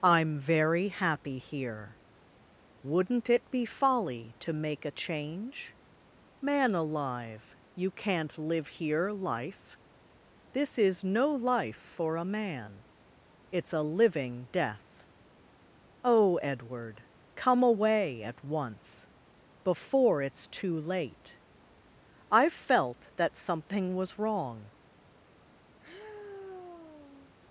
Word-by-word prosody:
"I'm 160 -4 +6
very 165 +5 +3
happy 160 -8 -1
here. 115 -5 -8 0.8
Wouldn't 185 - 0
it 240 - +4
be 250 -3 -1
folly 185 - 0
to 165 - -3
make 155 -1 -4
a 145 - -3
change?" 170 - -6 0.6
"Man 275 -5 +3
alive, 130 -9 -4 0.2
you 185 +1 -2
can't 170 -6 -2
live 160 0 -3
here 165 +5 0
life. 195 -3 -6 0.8
This 275 -1 -1
is 195 -3 +3
no 230 +10 +3
life 250 - +1
for 160 -2 -4
a 170 - -3
man. 170 - -6 0.7
It's 175 -1 -3
a 155 - +1
living 150 - +2
death. 180 - -3 1.0
Oh, 220 -8 +6
Edward, 120 -5 -6 0.3
come 250 -1 +5
away 215 - +4
at 120 +5 -10
once, 140 -7 -6 0.6
before 210 - +4
it's 135 0 -3
too 170 -5 -3
late. 165 - -6 0.9
I've - - +7
felt 125 -1 +1
that 170 -1 +1
something 185 +2 -3
was 185 +1 -3
wrong. 135 - -3
165 Hz, 100 wpm, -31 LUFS, 140-205 Hz, 1.0 s, I've